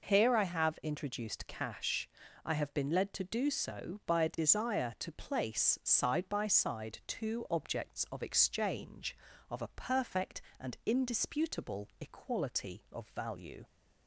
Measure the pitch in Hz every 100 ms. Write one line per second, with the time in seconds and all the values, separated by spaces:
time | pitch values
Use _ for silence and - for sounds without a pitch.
0 | - 202 233 233 185 175 160 156 156 147
1 | 139 - 113 - - - 127 110 - -
2 | - - - - - 156 147 - 139 175
3 | 202 - 180 233 285 - - 104 - 202
4 | - 170 160 - 156 208 240 196 120 -
5 | - - - 269 117 - - - - -
6 | 123 139 185 208 208 - 165 113 110 -
7 | - - 220 226 - 160 - 120 - -
8 | - 135 - - - - 208 117 - -
9 | - - - - - 123 - - - 262
10 | 247 185 185 - - - - - - 247
11 | 254 233 - 294 320 - - 101 202 -
12 | - - - 233 139 - 98 90 _ -
13 | 110 - 117 92 85 62 - _ _ _